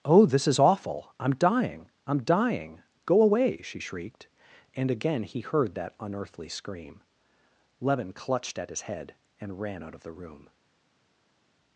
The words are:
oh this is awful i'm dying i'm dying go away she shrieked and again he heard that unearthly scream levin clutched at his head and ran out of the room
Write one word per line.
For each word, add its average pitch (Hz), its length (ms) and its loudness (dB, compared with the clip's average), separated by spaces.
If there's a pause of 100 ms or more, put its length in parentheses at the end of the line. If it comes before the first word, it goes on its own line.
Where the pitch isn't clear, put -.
oh 180 220 10
this 135 220 2
is 139 100 2
awful 143 600 2
i'm 131 160 0
dying 135 560 0 (160)
i'm 139 160 -2
dying 147 580 -2 (240)
go 190 160 6
away 220 360 4
she - 200 -14
shrieked 92 500 -12 (460)
and 131 160 -2
again 127 320 -2
he 107 200 -8
heard 117 340 -2
that 90 240 -8
unearthly 101 500 -10
scream 82 540 -12 (760)
levin 123 320 -2
clutched - 460 -6
at 87 140 -8
his 80 100 -10
head 80 320 -10 (260)
and 98 200 -10
ran 98 240 -8
out 80 120 -16
of 80 120 -20
the 82 80 -14
room 80 380 -18 (1300)